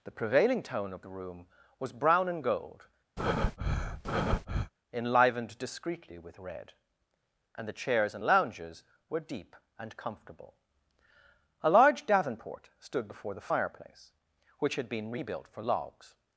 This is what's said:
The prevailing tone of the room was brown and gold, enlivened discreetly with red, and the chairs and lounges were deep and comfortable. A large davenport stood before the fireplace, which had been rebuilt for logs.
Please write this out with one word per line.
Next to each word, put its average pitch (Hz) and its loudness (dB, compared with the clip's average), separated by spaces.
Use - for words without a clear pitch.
The 98 -12
prevailing 156 2
tone 101 -4
of 92 -12
the 95 -12
room 90 -8
was 123 -6
brown 165 4
and 175 -4
gold, 101 -4
enlivened 120 2
discreetly 131 -10
with 85 -18
red, 87 -12
and 113 -8
the - -10
chairs 107 2
and 101 -8
lounges 113 0
were 160 -4
deep 135 -12
and 113 -12
comfortable. - -12
A 160 4
large 247 8
davenport 143 0
stood 117 -4
before 101 -8
the 101 -12
fireplace, - -4
which 147 0
had 120 -6
been 110 -4
rebuilt 101 -8
for - -14
logs. 110 -4